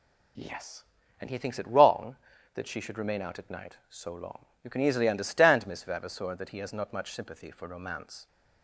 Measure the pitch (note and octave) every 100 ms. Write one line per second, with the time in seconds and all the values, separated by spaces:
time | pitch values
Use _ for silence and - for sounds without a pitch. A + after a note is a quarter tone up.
0 | _ _ _ - G#1 - - - _ _
1 | _ _ - B2+ C3+ B2 G2+ C3 C#3 F2
2 | - C3+ - - _ - - A#2 - G#2
3 | G#2 G#2 F2+ F#2 F#2 F2+ G2 - _ -
4 | - F2 F2 - - _ B2 - C#3+ B2
5 | A#2 G2+ G2 - E3 C3 G2 F2 - F2
6 | F2+ - F#2 F#2 F#2 G2+ G2 G#2 G2+ G2
7 | - - G#2+ D#2+ D#2+ - E2+ F2+ F2+ D#2+
8 | - - - _ _ _